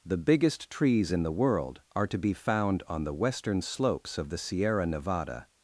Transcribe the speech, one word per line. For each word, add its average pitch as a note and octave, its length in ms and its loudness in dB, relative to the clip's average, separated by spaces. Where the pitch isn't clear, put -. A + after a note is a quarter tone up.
The F2 140 0
biggest D3 540 2
trees A#2 420 2
in F2 120 2
the D#2+ 140 -2
world F2 440 0
are G2+ 120 0
to G2+ 120 -4
be G2 140 0
found G2+ 560 0
on D#2 160 -2
the D2+ 80 -4
western G2+ 480 -2
slopes - 560 -2
of D2+ 140 -4
the E2 80 -4
Sierra G2 480 0
Nevada. D2+ 600 -4